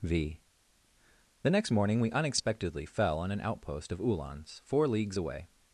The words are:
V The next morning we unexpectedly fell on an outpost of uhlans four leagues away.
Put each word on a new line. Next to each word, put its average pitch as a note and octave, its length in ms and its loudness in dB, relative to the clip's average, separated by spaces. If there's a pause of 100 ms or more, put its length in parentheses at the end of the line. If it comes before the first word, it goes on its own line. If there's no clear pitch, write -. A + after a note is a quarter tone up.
V D#2+ 380 0 (1000)
The C#3 80 4
next G#3 180 2
morning G#2 300 4
we A2+ 100 2
unexpectedly A2+ 800 -2
fell E2 320 2
on F2+ 100 -2
an G2+ 100 -2
outpost - 520 -6
of F2 80 -6
uhlans D#2 640 -4
four D3 240 2
leagues G#2+ 320 0
away. D#2 320 -4 (240)